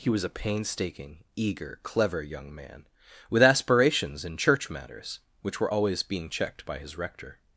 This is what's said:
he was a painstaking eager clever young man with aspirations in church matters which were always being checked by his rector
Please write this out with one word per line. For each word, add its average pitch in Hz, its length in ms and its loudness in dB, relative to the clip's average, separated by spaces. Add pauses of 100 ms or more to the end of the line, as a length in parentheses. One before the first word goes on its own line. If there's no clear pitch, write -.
he - 80 0
was 107 140 2
a 87 60 -4
painstaking 95 960 -6 (100)
eager 98 480 -4
clever 90 400 0
young 73 320 -12
man - 320 -16 (420)
with 113 140 6
aspirations 123 800 4
in 82 100 -8
church 139 320 2
matters 65 520 -12 (240)
which - 160 -6
were 107 100 0
always 104 380 2
being 82 260 -4
checked - 340 -6
by 73 140 -8
his 73 180 -12
rector 82 440 -10 (160)